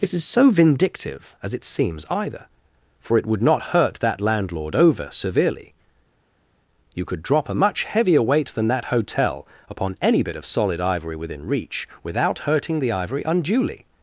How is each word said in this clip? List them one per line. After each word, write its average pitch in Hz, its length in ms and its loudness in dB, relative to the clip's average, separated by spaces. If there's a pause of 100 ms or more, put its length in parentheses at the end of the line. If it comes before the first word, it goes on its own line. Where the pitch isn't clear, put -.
This 175 140 0
is 175 100 -2
so 269 240 6
vindictive 160 920 2
as 101 100 -4
it 123 100 -6
seems, 82 460 -2
either; - 380 -6 (560)
for 117 160 4
it 104 80 -2
would 110 160 0
not 139 260 2
hurt 139 300 2
that 113 200 0
landlord 92 560 -2
over 135 360 4
severely. 101 640 -2 (1200)
You 90 100 -4
could 87 180 -6
drop 143 280 0
a 101 40 -4
much 175 300 0
heavier 185 380 2
weight 139 340 0
than 113 120 2
that 123 180 -2
hotel 107 640 0 (200)
upon 95 320 -4
any 202 220 2
bit 85 140 -4
of 78 100 -10
solid 95 340 0
ivory 85 360 -2
within 78 320 -8
reach 113 400 -4 (160)
without 131 340 -2
hurting 156 400 -2
the 131 140 0
ivory 95 340 -4
unduly. 180 600 0 (140)